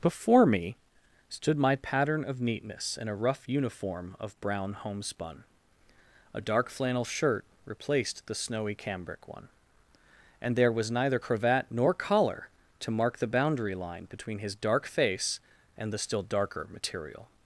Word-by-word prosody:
Before 230 +8 +7
me 90 -5 +1 0.5
stood 155 0 0
my 135 0 +5
pattern 140 +2 +1
of 135 -2 -5
neatness 110 -3 -3
in 115 - -7
a 105 - -3
rough 130 +5 -1
uniform 100 -9 -3
of 110 -1 -10
brown 100 -1 -3
homespun. 100 0 -8 0.9
A - - -6
dark - - +1
flannel 125 -2 -1
shirt - - +1 0.2
replaced - - -1
the - - -6
snowy 110 -3 -3
cambric 95 -4 -8
one, - - -15 0.9
and 120 +1 -1
there 120 -1 +6
was 115 -1 -1
neither 125 +2 +2
cravat 120 +2 +2
nor 120 +9 +4
collar 205 +2 +2 0.3
to 115 - -4
mark 115 +2 +1
the 125 - 0
boundary 125 -4 +1
line 85 -2 -9
between 110 -2 -9
his 100 -2 -5
dark 105 - +1
face - - +1 0.4
and 110 -1 -5
the 105 - -4
still 100 - -1
darker 100 +2 -2
material. - - -7
115 Hz, 150 wpm, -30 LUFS, 105-130 Hz, 0.9 s, Before